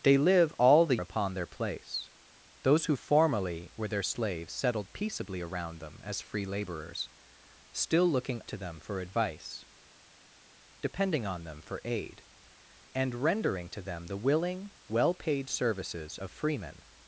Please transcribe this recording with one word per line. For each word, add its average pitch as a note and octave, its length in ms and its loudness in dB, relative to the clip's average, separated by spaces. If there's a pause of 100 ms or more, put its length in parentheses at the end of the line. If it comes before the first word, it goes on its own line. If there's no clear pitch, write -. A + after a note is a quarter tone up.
They C#3 140 8
live E3+ 400 6
all D3 300 8
the C3 100 2
upon G2 360 -2
their F2+ 120 -2
place; - 640 -6 (540)
those D3+ 240 4
who C#3 100 2
formerly G2+ 800 2
were G#2+ 120 -4
their G2+ 140 -2
slaves F#2 520 -4
settled A2 400 -2
peaceably G2 480 -6
around E2+ 360 -6
them D#2 240 -12
as G#2 200 -8
free G2+ 240 -4
laborers, F#2+ 640 -6 (600)
still - 360 2
looking C3 400 0
to A2 100 -8
them F2 240 -8
for G2 180 -4
advice, F#2 680 -4 (1160)
depending D#3+ 460 -2
on F2+ 180 -4
them D#2 160 -10
for F#2 240 -8
aid, A#2 400 -6 (680)
and B2+ 300 -2
rendering D3 460 0
to - 120 -8
them F2 240 -8
the F#2+ 120 -6
willing, F3 540 0 (160)
well C3 280 4
paid C#3 340 -2
services F#2 720 -4
of F#2+ 140 -8
freemen. B2 520 -4 (240)